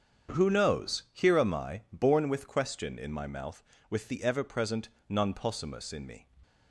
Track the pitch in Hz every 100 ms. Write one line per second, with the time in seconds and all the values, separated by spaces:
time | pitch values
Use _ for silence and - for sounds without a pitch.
0 | _ _ - 147 190 202 190 82 - -
1 | - - 185 170 113 78 65 95 - 90
2 | 127 151 143 135 - - - - 80 60
3 | 71 76 73 69 69 - _ _ _ 110
4 | - 127 117 127 131 123 110 113 - _
5 | _ 101 104 92 117 - 76 65 - 76
6 | 65 57 _ - - _ _